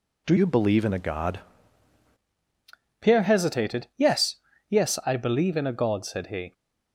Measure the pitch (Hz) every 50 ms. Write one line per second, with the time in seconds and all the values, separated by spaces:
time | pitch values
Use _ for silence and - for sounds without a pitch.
0 | _ _ _ _ _ - 160 175 196 180 139 120 104 101 101 110 107 110 95 90
1 | - 82 76 78 80 90 92 90 - _ _ _ _ _ _ _ _ _ _ _
2 | _ _ _ _ _ _ _ _ _ _ _ _ _ _ - _ _ _ _ _
3 | - 208 233 233 185 180 220 196 175 156 - 123 107 104 - 120 - _ _ -
4 | 277 285 - - - - - _ _ _ _ _ _ _ 202 214 175 - - -
5 | - 131 131 127 120 120 120 131 175 190 165 156 143 135 123 - 120 113 107 95
6 | 95 - - 95 90 - 104 92 90 87 _ _ _ _ _ _ _ _